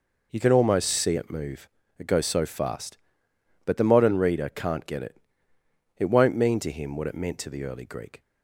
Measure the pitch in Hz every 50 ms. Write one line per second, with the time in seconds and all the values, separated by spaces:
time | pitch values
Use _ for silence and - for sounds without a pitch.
0 | _ _ _ _ _ _ - 113 - 127 127 127 120 113 101 92 - - - -
1 | - 90 85 85 - _ - 78 73 69 67 - - _ _ _ _ _ _ _
2 | 82 - 95 85 78 - - 87 78 73 - - 73 64 52 - - - - _
3 | _ _ _ _ _ _ _ _ _ _ _ _ _ - 92 - 113 110 117 120
4 | 117 110 101 95 92 90 87 78 73 71 _ - - 87 82 76 - - 78 69
5 | 60 - _ _ _ _ _ _ _ _ _ _ _ _ _ _ _ _ _ _
6 | 101 87 110 123 127 123 - 113 117 117 117 107 - 78 71 76 73 69 71 76
7 | 78 76 - 82 87 87 82 - - 76 67 69 69 67 64 62 64 _ - 64
8 | 53 - - - _ _ _ _